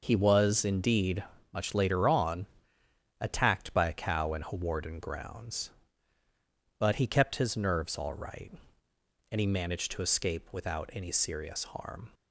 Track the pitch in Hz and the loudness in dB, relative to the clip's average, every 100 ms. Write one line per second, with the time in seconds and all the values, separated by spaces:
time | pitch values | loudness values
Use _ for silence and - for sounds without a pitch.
0 | - 110 104 101 104 107 104 95 107 113 | 4 6 8 8 6 4 2 2 2 2
1 | 92 92 - - _ 98 - 104 95 90 | 2 -2 -4 -16 _ -8 -2 2 2 4
2 | 110 156 82 85 98 - _ _ _ _ | 4 4 0 -2 -8 -16 _ _ _ _
3 | _ _ 113 - 123 95 - 92 85 - | _ _ -6 2 2 2 0 2 2 -2
4 | - 80 78 78 - 95 85 80 78 82 | -2 0 0 -2 -6 -4 -2 -2 -4 -10
5 | - 76 - - 113 - - - _ _ | -8 -8 -8 -12 -10 -8 -8 -12 _ _
6 | _ _ _ _ _ _ _ _ 107 104 | _ _ _ _ _ _ _ _ 0 2
7 | 123 - 135 - 123 113 98 85 78 - | 2 4 2 2 -2 0 0 0 -2 -6
8 | 73 - - - - - - _ _ _ | -6 -6 -10 -10 -14 -18 -20 _ _ _
9 | _ _ _ 110 101 92 87 87 - - | _ _ _ 0 2 2 0 -4 -4 -4
10 | 87 - 92 82 - 92 87 80 - - | -2 0 0 -4 -6 -8 -4 -4 -4 -8
11 | 87 - - 78 76 - - - - - | -4 -2 -2 -4 -6 -8 -8 -10 -10 -12
12 | 117 _ _ | -14 _ _